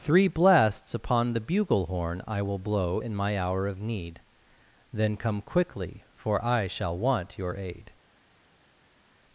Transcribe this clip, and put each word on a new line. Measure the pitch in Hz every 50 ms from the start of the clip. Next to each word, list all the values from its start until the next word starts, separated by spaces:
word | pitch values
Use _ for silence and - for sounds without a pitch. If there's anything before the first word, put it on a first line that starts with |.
Three | - - 151 185 196
blasts | 185 - 156 175 190 185 143 113 107 101 - - - -
upon | 113 - - 127 117 120 120 117
the | 117
bugle | 110 120 175 208 208 - 120 101 87
horn | 78 92 87 85 82 85 90 -
I | - 107 101
will | 101 98 101
blow | 95 95 104 104 101 92 87 90 110
in | - 117 107
my | 101 101 101 104
hour | 98 90 90 92 95 98
of | 101 95 92
need; | 104 113 117 101 85 85 82 - _ _ _ _ _ _ _ _ _ _ _ _ _ _ -
then | 107 107 107 107
come | 101 - 117 104 104
quickly, | - - - 175 175 - - 101 92 87 - 101 - _ _
for | - - 113 104 95 104
I | 120 123 117 101 90
shall | - - 104 85 87
want | 87 104 131 131 101 87 - -
your | - 95 90 87
aid." | 95 98 92 85 90 92 - - _ _ _ _ _ _ _ _ _ _ _ _ _ _ _ _ _ _ _ _ _ _ _ _ _ _ _